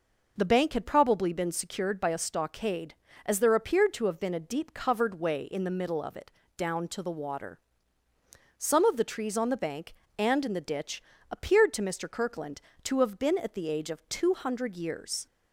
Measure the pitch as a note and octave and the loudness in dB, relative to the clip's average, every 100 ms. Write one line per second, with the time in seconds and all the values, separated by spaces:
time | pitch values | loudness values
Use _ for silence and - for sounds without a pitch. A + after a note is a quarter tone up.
0 | _ _ _ - F#3+ A#3 D4+ A#3 - D4 | _ _ _ -4 4 4 4 -2 2 4
1 | C4+ G3+ F#3 E3+ F3 - - - F#3+ G3 | 6 4 2 0 -2 -2 -6 -4 -2 0
2 | F3 E3 - E3+ D#3 - A3 E3+ E3 - | 0 0 -2 -4 -4 -4 -4 -4 -6 -16
3 | _ - - G3+ A#3 A3 A3 F4 G#4 - | _ -10 -4 4 6 4 4 4 4 4
4 | G#3+ E3 F#3+ E3+ D#3+ B3+ D#4+ - - A3+ | -2 0 -4 -4 -4 -4 -4 -4 0 2
5 | A#3 F3+ E3 D3 - - F#3 F3+ F3+ D#3+ | 0 0 -2 -2 -4 -4 -2 -2 -2 -4
6 | - - - _ _ - E3+ E3 E3+ - | -4 -12 -18 _ _ -6 -4 -2 -4 -6
7 | F3 D#3+ C#3+ C#3 G2 F2+ _ _ _ _ | -6 -6 -6 -6 -8 -16 _ _ _ _
8 | _ _ _ - _ _ - D4+ A4 C4 | _ _ _ -20 _ _ 2 4 4 2
9 | G#3+ - G#3+ G#3 A#3 B3+ D#3+ C#3+ - - | -4 -2 -4 -2 0 0 -2 -6 -12 -20
10 | _ - G#3+ C4+ C4+ F3+ D3+ D3 - - | _ -2 2 2 0 -4 -4 -6 -4 -12
11 | _ _ _ - - G#4 G#4+ - F#3+ F3 | _ _ _ -12 4 6 6 2 -4 -4
12 | F3 - A#3+ D#3+ D3 C#3+ _ _ - C4 | -8 -4 -4 -4 -10 -12 _ _ -2 2
13 | B3 G3 C#4 F4+ - - D#3+ D#3 D#3 D#3 | 2 2 0 2 -2 -4 -2 -2 -4 -10
14 | _ - F4 F#4 C4 A#3+ B3 F3 E3+ C3+ | _ 0 0 2 -2 -4 -4 -4 -6 -6
15 | - - - _ _ | -6 -8 -8 _ _